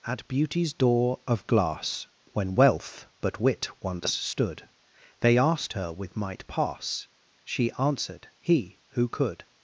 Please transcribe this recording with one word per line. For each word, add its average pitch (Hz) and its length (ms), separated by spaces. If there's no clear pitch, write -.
At 120 220
Beauty's 151 460
door 123 540
of 117 180
glass, 85 600
When 95 240
Wealth 117 520
but - 200
Wit 120 300
once 90 320
stood, - 560
They 120 180
asked 151 360
her 90 180
'with 92 240
might 95 320
pass?" - 600
She - 360
answered, 131 500
"he, 120 400
who 120 180
could." 110 380